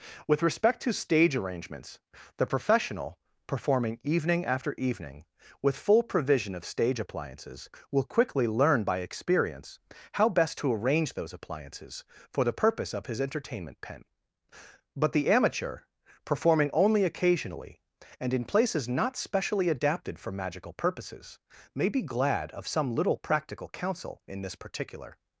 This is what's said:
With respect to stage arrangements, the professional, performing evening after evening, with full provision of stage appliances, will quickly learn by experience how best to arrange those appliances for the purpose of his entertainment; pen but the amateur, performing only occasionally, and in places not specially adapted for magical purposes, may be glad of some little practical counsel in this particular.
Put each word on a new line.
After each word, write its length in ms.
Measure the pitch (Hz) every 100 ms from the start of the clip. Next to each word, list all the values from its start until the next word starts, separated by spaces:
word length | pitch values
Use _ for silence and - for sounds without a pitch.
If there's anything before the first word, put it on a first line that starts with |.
| - - -
With 140 | 147
respect 400 | 165 - 226 -
to 120 | 254
stage 420 | 202 - 160 165
arrangements, 640 | 135 95 87 - 71 - - _ - - -
the 100 | 131
professional, 720 | 131 - 226 - 95 71 - _ _
performing 540 | - 127 - 131 117 117
evening 420 | 139 165 156 170 175
after 260 | 131 156 -
evening, 460 | 127 117 76 71 - _ - -
with 140 | 139
full 260 | - - 220
provision 540 | 233 180 135 135 104
of 100 | 92
stage 340 | - - 120 120
appliances, 720 | 101 87 71 65 - 65 - - -
will 120 | 139
quickly 440 | 135 - 247 139 120
learn 360 | 110 151 139
by 140 | 98 92
experience 760 | 90 - - 180 98 67 - - _ - -
how 140 | - 220
best 300 | 175 160 -
to 160 | 139
arrange 400 | 110 117 156 156
those 200 | - 82
appliances 680 | - - 78 69 - 69 - - - -
for 100 | -
the 80 | 120
purpose 440 | - 220 226 98
of 100 | 104
his 160 | - 113
entertainment; 580 | 135 151 - 110 80 -
pen 220 | - 69 - _ _ _ _ - - - _
but 180 | - 139
the 160 | 151 139
amateur, 520 | 226 202 - 85 64 _ _ _ -
performing 460 | - 143 165 160 147
only 300 | 151 202 214
occasionally, 760 | 185 - 180 175 101 73 69 - _ _ - -
and 140 | 131
in 100 | 127
places 460 | 120 202 247 156 120
not 260 | 127 226
specially 540 | - - 202 - 208 175
adapted 480 | 143 143 170 - 85
for 140 | -
magical 420 | 98 92 87 87
purposes, 640 | - 180 180 - - - - _ - -
may 140 | 135 185
be 120 | 262
glad 500 | 170 120 139 101 78
of 140 | - -
some 260 | 160 135
little 260 | 117 185 139
practical 500 | - - - 101 87
counsel 540 | - 185 175 - - -
in 140 | 98
this 140 | 95
particular. 640 | - 98 - - 78 62 - _ _